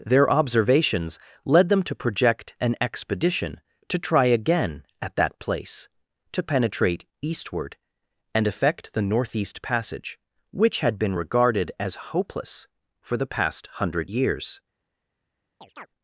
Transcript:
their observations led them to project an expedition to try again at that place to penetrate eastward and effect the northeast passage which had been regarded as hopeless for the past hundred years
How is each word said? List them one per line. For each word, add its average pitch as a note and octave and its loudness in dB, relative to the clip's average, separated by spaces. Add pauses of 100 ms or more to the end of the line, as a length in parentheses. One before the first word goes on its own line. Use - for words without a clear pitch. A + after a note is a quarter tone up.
their C3 6
observations A#2+ 2 (260)
led E3+ 6
them G3 4
to D3 -6
project - 0
an A#2 0
expedition G2 -4 (280)
to F3+ -2
try C#3+ 2
again A2+ 2 (180)
at - -8
that E2 2
place - -4 (440)
to F3+ -4
penetrate A2 0 (160)
eastward F2+ -6 (580)
and A2 2
effect - -2
the A2 -2
northeast G#2+ -2
passage - -6 (360)
which A3 0
had A2+ 0
been G2 0
regarded G#2 0
as - -8
hopeless - -6 (340)
for - -4
the B2 -2
past - -2 (120)
hundred E2+ -2
years G#2 -4 (1400)